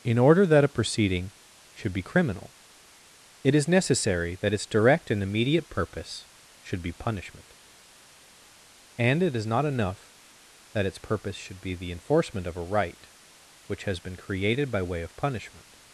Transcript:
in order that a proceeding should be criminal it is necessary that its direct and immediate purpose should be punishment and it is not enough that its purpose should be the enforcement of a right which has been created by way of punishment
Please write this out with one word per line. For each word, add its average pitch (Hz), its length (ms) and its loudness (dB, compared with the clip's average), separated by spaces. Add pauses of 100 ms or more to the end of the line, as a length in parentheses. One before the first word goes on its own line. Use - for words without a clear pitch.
in 117 140 2
order 160 280 8
that 151 180 6
a 143 60 2
proceeding 98 640 0 (400)
should - 220 -8
be 92 100 -4
criminal 117 520 -2 (880)
it 135 120 4
is 147 140 2
necessary 98 680 2
that 101 160 0
its 104 140 -4
direct 120 440 4
and 104 120 0
immediate 117 480 0
purpose - 560 -8 (340)
should 92 220 -8
be 87 100 -6
punishment - 640 -10 (1400)
and 131 240 2
it 165 120 0
is 110 120 -4
not 113 180 0
enough 117 500 -4 (580)
that 101 140 -2
its 92 120 -6
purpose - 380 -6
should - 240 -16
be 92 140 -6
the 90 160 -8
enforcement 95 560 -2
of 85 100 -8
a 87 60 -6
right 92 460 -4 (580)
which - 180 -8
has 95 160 -6
been 92 160 -12
created 107 540 -2
by 104 120 -2
way 87 200 -4
of - 140 -12
punishment - 640 -8 (160)